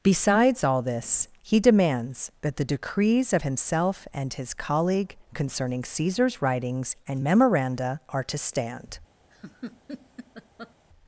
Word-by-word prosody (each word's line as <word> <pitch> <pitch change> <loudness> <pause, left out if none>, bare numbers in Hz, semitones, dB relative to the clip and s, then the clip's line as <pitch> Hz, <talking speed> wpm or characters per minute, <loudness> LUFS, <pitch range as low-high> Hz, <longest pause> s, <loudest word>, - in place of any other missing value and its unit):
Besides 205 +6 +4
all 130 -2 +3
this, 120 -1 -1
he 220 - +3
demands 160 - +3
"that 150 -2 -3
the 145 - -2
decrees 210 - 0
of 170 -4 +2
himself 165 +7 -1
and 135 -3 -6
his 130 -2 -8
colleague 185 +6 -1 0.2
concerning 130 -4 -4
Caesar's 185 - -1
writings 125 -1 -2
and 135 -1 -4
memoranda 140 - +3
are 135 -2 -3
to 150 - -5
stand." 120 - -6
145 Hz, 115 wpm, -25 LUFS, 130-190 Hz, 0.2 s, Besides